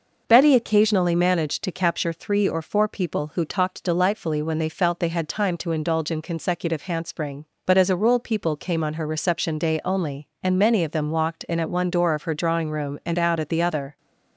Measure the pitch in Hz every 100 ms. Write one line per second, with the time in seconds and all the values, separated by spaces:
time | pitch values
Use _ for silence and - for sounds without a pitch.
0 | _ _ _ 233 294 262 - 208 214 196
1 | 175 170 180 180 156 - - - 180 -
2 | 170 165 - 202 202 165 - 208 214 -
3 | 175 190 151 - - - 185 - - 175
4 | 185 - 165 151 156 156 156 - 175 175
5 | 165 170 156 - 202 175 170 160 156 160
6 | 156 156 - 165 - 175 165 156 - 165
7 | 165 - 147 139 156 _ - 190 185 180
8 | 220 247 - 214 165 151 - 165 156 160
9 | 151 156 - 165 - 156 160 160 - 190
10 | 160 139 - _ 185 185 214 226 156 156
11 | 151 160 160 - - 170 165 175 180 175
12 | 175 151 - 156 170 165 160 151 143 143
13 | - 165 170 165 151 165 175 156 139 _
14 | _ _ _